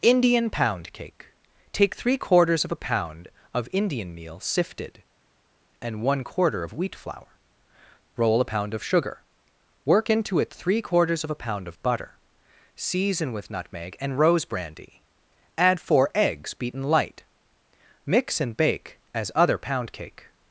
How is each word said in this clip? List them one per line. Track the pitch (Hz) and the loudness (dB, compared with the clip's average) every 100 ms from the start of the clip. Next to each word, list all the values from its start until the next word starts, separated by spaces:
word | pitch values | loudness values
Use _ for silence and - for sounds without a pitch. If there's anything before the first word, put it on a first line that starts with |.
Indian | 220 254 247 240 233 | 6 6 4 2 0
Pound | - 123 92 80 | 0 0 0 -10
Cake. | - 80 _ - _ _ _ _ | -12 -14 _ -20 _ _ _ _
Take | - 202 | 0 0
three | - 240 262 | 2 -2 -2
quarters | - 180 165 165 | 4 4 6 2
of | 151 | -2
a | 170 | -6
pound | - 113 85 80 87 _ _ | -2 -2 -2 -10 -18 _ _
of | - 120 | -6 -2
Indian | 190 208 131 92 | -2 -2 -2 -6
meal | 85 82 85 | -10 -12 -10
sifted, | - - 170 - - - _ _ _ _ _ _ _ _ | -4 -2 -2 -6 -10 -12 _ _ _ _ _ _ _ _
and | 120 107 | -8 -2
one | 120 139 | 0 0
quarter | 123 - 175 104 | -2 2 2 2
of | 85 | -4
wheat | 117 190 | -4 -6
flour; | - - - - _ _ _ _ _ - _ _ - | -6 -10 -12 -14 _ _ _ _ _ -20 _ _ 0
roll | 117 113 | 2 4
a | |
pound | 127 107 104 | 2 -2 -4
of | 107 | -6
sugar, | - 180 104 - _ _ _ _ _ _ | 0 0 0 -12 _ _ _ _ _ _
work | - 202 220 | 2 2 4
into | 220 214 175 | 0 2 0
it | 117 | 0
three | - 175 220 | -4 0 0
quarters | - 175 165 165 | 2 2 2 0
of | 151 | -4
a | |
pound | 151 117 101 95 | -6 -6 -6 -8
of | - | -4
butter; | 123 117 - _ _ _ _ _ _ | -2 -2 -6 _ _ _ _ _ _
season | - - 185 196 185 143 | -10 -4 -2 0 0 -2
with | 110 - | -4 -6
nutmeg | 98 - 87 87 - | -8 -6 -10 -10 -8
and | 139 131 | -4 4
rose | 156 175 - | 4 4 0
brandy; | 98 82 82 - _ _ _ _ _ _ - | -6 -6 -12 -18 _ _ _ _ _ _ 2
add | 180 185 | 2 2
four | - 143 135 | 2 4 4
eggs | 208 170 76 - | 2 0 -2 -10
beaten | - 120 135 | -6 -6 -4
light; | 135 156 98 - _ _ _ _ _ _ _ _ - | 0 2 0 -10 _ _ _ _ _ _ _ _ 0
mix | 202 262 - | 0 2 -4
and | 127 110 | -4 0
bake | 156 92 - - _ | 0 0 -8 -20 _
as | 113 104 | -6 -2
other | - 170 104 | 2 2 2
pound | - 135 117 | -2 -6 -6
cake. | - 82 - - _ _ | -10 -14 -14 -20 _ _